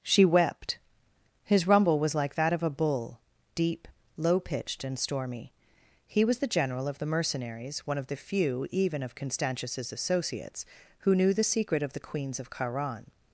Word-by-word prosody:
'She 195 -2 +8
wept?' 175 -1 +3 0.7
His 195 -4 +3
rumble 200 -6 +7
was 155 0 0
like 145 -1 -1
that 160 +1 +3
of 170 -1 -1
a 165 - +2
bull, 135 -6 -2 0.4
deep, 165 0 -1 0.3
low 170 +3 +3
pitched 150 -7 -5
and 130 -1 -5
stormy. 125 -3 -4 0.6
He 215 +1 +3
was 245 +1 +1
the 280 - 0
general 135 - 0
of 140 -1 -5
the - - -4
mercenaries, 140 -5 -2
one 145 0 -1
of 135 -2 -5
the 140 - -4
few 140 -5 -1
even 180 -7 0
of 125 - -9
Constantius's 130 -2 -3
associates 180 -2 -2 0.3
who 195 -2 +4
knew 190 +1 +5
the 220 - +2
secret 215 -8 +1
of 140 -2 -3
the - - -8
queens 135 -3 -6
of 125 - -11
Khauran. 130 -2 -4
150 Hz, 175 wpm, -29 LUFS, 130-175 Hz, 0.7 s, She